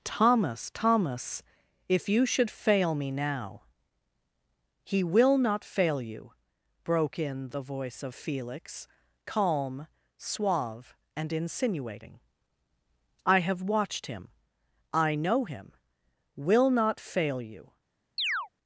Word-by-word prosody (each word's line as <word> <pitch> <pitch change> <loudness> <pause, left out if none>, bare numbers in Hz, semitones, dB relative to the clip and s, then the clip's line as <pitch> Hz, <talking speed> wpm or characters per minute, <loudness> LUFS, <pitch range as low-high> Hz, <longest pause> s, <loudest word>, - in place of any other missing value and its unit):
Thomas, 215 - +3
Thomas, 200 - +1 0.5
if 185 +2 +2
you 230 +5 +5
should 245 -2 +2
fail 190 -7 +2
me 140 -2 -3
now" 140 -6 -4 1.2
"He 195 -1 0
will 235 +10 +6
not 210 -5 +1
fail 160 -8 0
you," 110 -2 -11 0.5
broke 165 +2 0
in 135 -4 -4
the 140 +3 -5
voice 135 -2 -7
of 130 -2 -7
Felix, 130 -3 -7 0.4
calm, 150 -7 -1 0.3
suave, 125 - -2 0.2
and 155 +1 -5
insinuating. 160 - -3 1.1
"I 190 0 +7
have 185 +1 -2
watched 210 +1 -1
him; - - -10 0.6
I 155 -1 +3
know 225 - +1
him; 100 - -11 0.6
will 225 - +5
not 220 -3 +2
fail 145 -8 -2
you." 110 -2 -15
165 Hz, 110 wpm, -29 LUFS, 135-210 Hz, 1.2 s, I